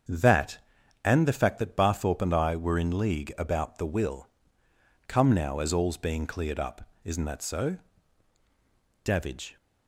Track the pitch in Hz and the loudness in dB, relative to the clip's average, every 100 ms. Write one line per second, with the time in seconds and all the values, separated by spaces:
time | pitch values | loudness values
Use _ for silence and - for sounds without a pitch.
0 | - 85 123 87 - - _ _ _ _ | -6 4 6 6 2 -12 _ _ _ _
1 | 101 135 151 - 107 - 98 - 98 101 | 2 4 4 2 0 0 -6 2 2 2
2 | 95 87 92 85 80 82 85 85 85 90 | 0 0 2 2 2 0 0 0 0 0
3 | 107 78 73 - 85 82 78 - 82 95 | -2 -2 -6 -8 -2 -2 -4 -6 -4 -2
4 | 95 69 - _ _ _ _ _ _ _ | -2 -6 -16 _ _ _ _ _ _ _
5 | - 127 135 98 71 71 76 87 87 80 | -2 4 4 4 0 -2 0 0 0 -2
6 | 82 80 78 - 78 73 65 - - _ | -4 -4 -4 -4 -6 -4 -6 -8 -20 _
7 | - 85 76 69 - 80 135 185 _ _ | -10 -6 -6 -6 -6 -4 -4 -6 _ _
8 | _ _ _ _ _ _ _ _ _ _ | _ _ _ _ _ _ _ _ _ _
9 | - 92 73 64 - _ _ _ | -2 -2 -2 -10 -16 _ _ _